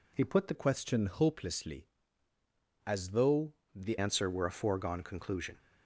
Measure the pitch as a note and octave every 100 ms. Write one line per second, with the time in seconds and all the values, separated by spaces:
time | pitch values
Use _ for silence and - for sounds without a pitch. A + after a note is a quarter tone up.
0 | _ - C3 F#3+ F#3+ E3+ C#3+ C3+ - A#2+
1 | G2 - D#3 D3+ F#2 - E2 C#2 - _
2 | _ _ _ _ _ _ _ _ - G2+
3 | F2+ G#2+ C3 D3 D#3 _ _ G2 F#2+ A2
4 | G#2 - F#2+ F2+ F2 - A2 F#2+ F#2 F2
5 | - F2+ - F#2+ E2+ F2 _ _